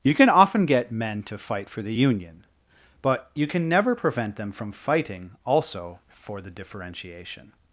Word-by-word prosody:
You 140 +3 +3
can 270 - +8
often 195 0 +6
get 125 -5 +1
men 110 -2 -5
to 105 +1 -11
fight 100 0 -8
for 110 - -10
the 110 +1 -7
union; 105 -9 -1 0.6
but 130 -1 -1
you 150 0 -2
can 170 0 -2
never 205 +8 +3
prevent 115 - -3
them 105 -2 -9
from 105 0 -10
fighting 100 - -3
also 125 - -2 0.2
for 100 -2 -13
the 100 +1 -17
differentiation. 90 -2 -14
110 Hz, 170 wpm, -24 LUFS, 100-150 Hz, 0.6 s, can